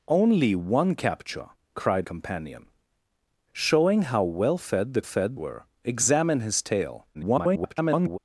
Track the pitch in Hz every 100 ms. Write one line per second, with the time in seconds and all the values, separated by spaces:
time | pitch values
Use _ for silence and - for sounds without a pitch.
0 | - 165 220 208 123 92 87 123 185 170
1 | 120 80 - - - _ _ - 117 95
2 | 87 85 - 90 78 58 - _ _ _
3 | _ _ _ _ _ - - 156 175 214
4 | 151 120 90 85 117 175 - 95 113 123
5 | - 107 98 131 73 58 - _ 120 123
6 | 110 147 165 143 107 - - 101 73 57
7 | _ 76 87 131 175 190 180 - 160 156
8 | 180 175